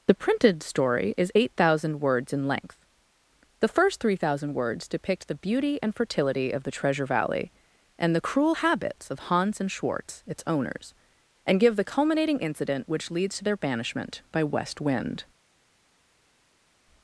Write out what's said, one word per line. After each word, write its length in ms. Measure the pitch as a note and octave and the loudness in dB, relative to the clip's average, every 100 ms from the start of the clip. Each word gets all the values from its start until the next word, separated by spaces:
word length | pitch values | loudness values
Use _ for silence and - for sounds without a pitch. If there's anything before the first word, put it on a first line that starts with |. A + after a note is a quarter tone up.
| - | 4
The 80 | |
printed 480 | G3 - A4 A3+ D#3+ | 4 2 6 4 4
story 500 | - - C3 A#2+ - | -4 0 2 2 0
is 160 | - F3+ | 0 2
eight 180 | G#3 B3 - | 2 2 2
thousand 440 | E3+ D#3 D#3 D3 | 4 4 0 -2
words 320 | C#3+ B2+ C#3 | 2 0 0
in 140 | C#3 C#3 | -4 -2
length. 300 | C3+ - - _ _ _ _ _ _ _ _ | -2 -6 -20 _ _ _ _ _ _ _ _
The 100 | A3+ | 0
first 300 | - F#4+ - | 2 2 2
three 160 | A3 | 0
thousand 400 | F#3 D#3+ C#3+ D3 | 0 0 -2 -2
words 320 | C3+ A#2+ E3+ - | -2 -2 -4 -6
depict 400 | D#3+ - F#3 - | -6 -4 -6 -4
the 80 | |
beauty 440 | D3+ F#3 B3 C#4+ C#4+ | -6 -2 0 0 -2
and 120 | A3 | -4
fertility 580 | - A#3 - C#3 C3+ C3 | -4 -2 0 0 0 -2
of 100 | C3 | -2
the 80 | C#3 | -6
Treasure 360 | - C#3+ C#3+ C3+ | -2 -2 -2 0
Valley, 440 | B2 - - - _ _ _ _ - | 0 0 -2 -6 _ _ _ _ -2
and 160 | E3+ | 0
the 60 | E3 | 2
cruel 360 | - C#4 D#4 | 2 2 2
habits 560 | D#4+ E4 C4+ - - - | 2 0 0 -2 -8 -10
of 100 | C#3 | -10
Hans 400 | - F3 G3 - | 0 2 2 -2
and 120 | G3 | -6
Schwartz, 500 | - C3 - - - - | -2 -4 -4 -8 -18 -12
its 180 | - - | -8 -2
owners, 480 | E3 - - - _ _ _ _ _ - | 0 -2 -6 -12 _ _ _ _ _ 0
and 140 | G3 | 4
give 180 | A#3 G#3 | 6 4
the 60 | |
culminating 560 | G3 - D4+ D#4 D#4 C#4+ | 0 2 2 2 2 0
incident 480 | D#3+ D3+ C#3+ C3+ B2+ | -2 -4 -2 -2 -2
which 220 | D#3+ - | -4 -2
leads 280 | E3+ G3 - | -2 -2 -2
to 60 | |
their 120 | G3+ G#3 | -4 -2
banishment 680 | C#3+ A#2+ - - - - _ | 0 -2 -2 -6 -8 -12 _
by 120 | D#3+ | -2
"West 380 | D3+ A#2+ - - | 0 0 -4 -4
Wind." 440 | D3 B2+ - - - _ _ _ _ _ _ _ _ _ _ _ _ _ _ _ _ _ | 0 0 -2 -6 -12 _ _ _ _ _ _ _ _ _ _ _ _ _ _ _ _ _